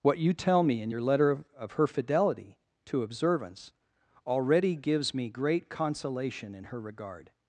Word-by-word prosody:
What 140 0 +4
you 165 +3 +2
tell 185 -1 +3
me 130 -8 +2
in 110 - -6
your 115 +1 -4
letter 140 +3 +4
of 140 +2 -3
of 110 -5 -11
her 155 -1 +3
fidelity - - -1 0.3
to 135 - -2
observance 115 - -2 0.6
already 155 +9 +3
gives 150 -2 -1
me 125 -3 -4
great 145 +9 -2
consolation 135 -8 -5
in 95 -1 -15
her 120 +2 -10
regard. 105 -4 -13
135 Hz, 170 wpm, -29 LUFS, 115-155 Hz, 0.6 s, What